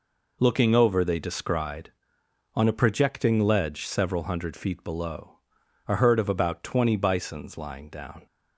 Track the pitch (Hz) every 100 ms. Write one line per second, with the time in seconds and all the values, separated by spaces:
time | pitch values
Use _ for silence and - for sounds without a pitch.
0 | _ _ _ _ 123 120 117 117 117 92
1 | 87 85 90 - - 82 76 76 - _
2 | _ _ _ _ _ - 110 110 117 -
3 | 139 - 117 113 104 107 78 - - -
4 | 92 90 82 87 82 - 101 85 - 82
5 | 85 76 - _ _ _ _ _ - 101
6 | 123 113 101 92 87 85 - 127 120 107
7 | 95 92 - 78 - - 76 67 76 76
8 | 71 - - _ _